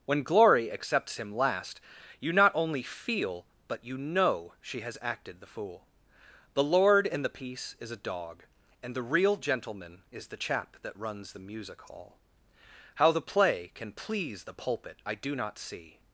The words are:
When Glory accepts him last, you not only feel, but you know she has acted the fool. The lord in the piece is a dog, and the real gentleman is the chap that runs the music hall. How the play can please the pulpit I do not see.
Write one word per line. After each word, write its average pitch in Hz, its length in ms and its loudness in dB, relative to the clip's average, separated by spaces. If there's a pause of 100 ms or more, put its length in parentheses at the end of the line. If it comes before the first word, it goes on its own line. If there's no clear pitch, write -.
When 139 180 2
Glory 156 480 8
accepts - 460 -2
him 104 180 -8
last, 113 440 0 (400)
you 160 140 -4
not 196 220 6
only 160 260 0
feel, 117 680 -4 (200)
but 117 160 -6
you 127 140 -8
know 139 600 0
she - 220 -10
has 117 200 -10
acted 113 380 -8
the 98 80 -18
fool. 98 400 -10 (680)
The 139 100 4
lord 190 440 6
in 143 140 -2
the 131 80 -2
piece - 500 -10
is 117 120 -10
a 117 40 -6
dog, 87 480 -8 (400)
and 123 120 -10
the 127 80 -4
real 180 340 2
gentleman 104 760 -4
is 110 160 -12
the 107 100 -12
chap - 440 -4
that 104 160 -10
runs 104 340 -8
the 98 80 -14
music 95 420 -12
hall. - 380 -18 (760)
How 160 160 6
the 156 120 0
play 123 520 2
can 107 180 -10
please 165 520 -6
the - 100 -12
pulpit 110 520 -6
I 107 80 -4
do 135 220 -6
not 110 220 -4
see. 82 420 -14 (140)